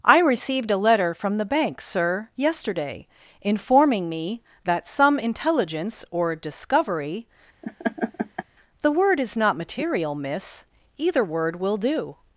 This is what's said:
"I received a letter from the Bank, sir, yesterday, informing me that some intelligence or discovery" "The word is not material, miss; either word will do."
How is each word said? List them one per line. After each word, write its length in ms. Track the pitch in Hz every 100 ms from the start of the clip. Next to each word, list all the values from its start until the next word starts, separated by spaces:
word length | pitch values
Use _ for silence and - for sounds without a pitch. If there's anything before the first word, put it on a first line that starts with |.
"I 160 | 196 302
received 520 | 339 240 - 262 220
a 60 | 196
letter 360 | 214 220 175
from 240 | 165 202 208
the 80 |
Bank, 340 | 202 294 254 131
sir, 500 | - 190 170 190 220
yesterday, 720 | - 285 320 - 175 143 90 - _ - _
informing 680 | 202 208 - 175 302 214 170
me 340 | 160 165 233 _ _
that 220 | - 175 -
some 320 | - 285 285
intelligence 880 | 226 220 302 320 170 156 196 - -
or 240 | 175 170
discovery" 920 | 156 151 - - 269 277 165 143 190 226 _ _ _ - - 226 - - - - - - _ _ _
"The 100 | 294
word 280 | 294 392 320
is 160 | 240
not 220 | 226 214 147
material, 580 | 165 - 320 247 151
miss; 500 | 147 139 165 - - _ _ _ -
either 260 | 330 302
word 340 | 185 160 160 175
will 180 | 190 208
do." 400 | 233 302 147 139 _